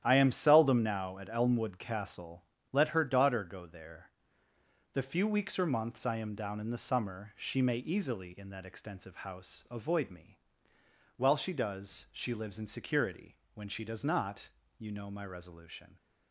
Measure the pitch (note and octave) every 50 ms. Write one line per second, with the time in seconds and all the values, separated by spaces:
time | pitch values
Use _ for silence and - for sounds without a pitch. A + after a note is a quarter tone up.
0 | - A#2 C3 C#3 C#3 C3 A#2+ - - D3+ D3 D#3+ D#3 C3 B2+ A#2+ A2 G#2+ G#2 F#2+
1 | F#2+ F#2 F#2+ F#2+ G2 - A2+ A#2 B2 B2 B2 A#2 A2 G#2+ F2+ - - - A2+ G#2+
2 | G2 - - - F2 E2+ E2+ E2+ _ _ _ _ _ _ - C3+ D#3 D3+ - D#3+
3 | D#3 B2+ C3+ B2+ C3+ C#3+ B2 A2 G2 E2+ G2 F#2 F2 E2 D#2+ E2 D#2+ D#2+ E2 E2
4 | - - _ _ _ _ _ _ _ _ _ _ _ _ _ _ _ _ _ C#3+
5 | B2+ - - F3 G3+ A3 G#3 G#3 G3+ - - - F3+ E3 B2+ A2+ A2 A#2 A#2 -
6 | - B2 A2+ A2+ A2 G#2+ G#2 G#2 G#2+ G2+ G#2 G#2 G#2+ A2+ A#2+ A2+ - - C3 B2
7 | A2 G2+ F#2 F#2 G#2 G#2 - - - - - C3+ B2+ B2+ A#2+ A#2+ - - F3 G#3
8 | F3 C#3 A#2 F#2+ F#2 F2+ F2 - G2 G2 G2 F#2+ F2+ F#2 - - - G#2+ G2 F#2+
9 | - G2 F2 - - G2 F2+ F#2 F#2 - - - - - A#2+ A#2 G#2+ D3 F3 E3
10 | C3 F#2 F2+ E2+ E2 - - _ _ _ _ _ _ _ _ _ _ _ _ _
11 | _ _ _ - B2 C3+ D3+ C#3+ - G3 E3+ C3+ A#2 G#2 G2 F#2+ G2+ G2+ - -
12 | - _ _ - - B2+ A#2 G#2+ A2 G#2 F#2 G#2+ G#2+ G#2+ - A#2 - - D3+ D3
13 | B2 F#2+ F2 - - - _ _ _ _ _ G#2+ G#2 G2 - - A2 G2+ A2+ G#2
14 | - C#3+ F3 D#3+ G#2 G2 G#2 - - - _ _ _ _ _ _ A2 G#2+ G#2 G#2
15 | G2+ G2+ G2+ G2+ G2+ G2 F#2 F2 E2+ F2+ E2+ E2+ E2 D#2 - - - - F2 F2
16 | _ _ _ _ _ _